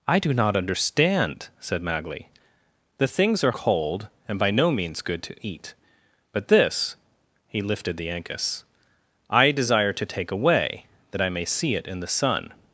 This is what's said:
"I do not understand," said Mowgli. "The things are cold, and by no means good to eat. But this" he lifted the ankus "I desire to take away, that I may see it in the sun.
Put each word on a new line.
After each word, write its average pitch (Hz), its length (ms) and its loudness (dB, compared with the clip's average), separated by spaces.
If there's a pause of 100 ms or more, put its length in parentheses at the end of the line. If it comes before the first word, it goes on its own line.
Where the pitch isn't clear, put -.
"I 180 120 4
do 151 140 0
not 107 220 4
understand," 139 920 0 (100)
said 87 220 -4
Mowgli. 80 460 -6 (720)
"The 139 100 2
things 202 360 2
are 131 80 4
cold, 90 560 -2 (200)
and 104 100 -4
by 101 120 2
no 135 200 4
means 87 320 -4
good 85 220 -4
to - 160 -14
eat. 90 340 -10 (580)
But 104 160 -4
this" - 480 4 (520)
he 110 120 -2
lifted 101 360 -2
the 82 120 -6
ankus - 560 -6 (640)
"I 127 240 4
desire 113 400 2
to 104 140 -4
take 90 240 -6
away, 104 560 0 (240)
that 95 100 -6
I 92 80 2
may 87 160 -4
see 135 300 -2
it 87 120 -4
in 92 140 -8
the 87 60 -6
sun. 90 460 -2 (220)